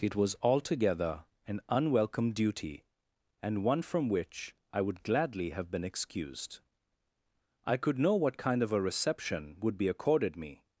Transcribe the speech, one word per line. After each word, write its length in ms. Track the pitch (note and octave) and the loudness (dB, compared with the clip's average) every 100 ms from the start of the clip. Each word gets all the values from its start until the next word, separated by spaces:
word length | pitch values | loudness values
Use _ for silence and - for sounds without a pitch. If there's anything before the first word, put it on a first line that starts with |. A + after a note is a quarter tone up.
It 140 | G#2 | 0
was 200 | G#2 G2+ - | 2 0 2
altogether 840 | A#2+ C3+ - C#3+ G#2+ E2+ E2+ D#2 - _ | 2 2 0 2 2 2 -2 -4 -12 _
an 160 | - G2+ - | -8 -8 0
unwelcome 640 | A#2+ D#3 B2 G#2+ - A#2 | 0 4 2 2 0 -2
duty, 540 | G#2+ G#2+ - D#2 C#2+ _ _ _ _ _ _ | 2 0 0 -10 -10 _ _ _ _ _ _
and 200 | G2+ G#2 | -4 0
one 200 | G#2 D3 | 2 0
from 260 | E3+ F3 C3 | 0 0 2
which 460 | F#2+ E2 - - _ _ | 0 -2 -10 -14 _ _
I 80 | G2+ | -2
would 220 | G2 F2+ | -2 -4
gladly 480 | - B2 D#3+ G2+ E2+ | 0 0 0 -4 -4
have 180 | D#2 F2 | -4 -4
been 140 | F2+ | -4
excused. 760 | F2+ - - F#2+ D2 C2 - - _ _ _ _ _ _ _ _ _ _ | -4 -6 -6 -6 -6 -8 -12 -14 _ _ _ _ _ _ _ _ _ _
I 120 | - C3 | -2 0
could 220 | D3+ C3 | 2 2
know 160 | D#3+ | 2
what 200 | G#3 C#3+ | 4 2
kind 280 | - C3 B2 | 0 0 2
of 100 | A2 | 2
a 80 | G#2+ | 2
reception 760 | F#2+ - D3+ D#3 - E2 D2+ E2 | 2 0 -2 -2 -4 -6 -6 -2
would 180 | A2 G2 | -2 0
be 100 | F#2+ | -2
accorded 480 | - C#3+ D3+ G#2 | 0 2 2 2
me. 280 | E2+ D#2 C#2 _ _ | -4 -12 -14 _ _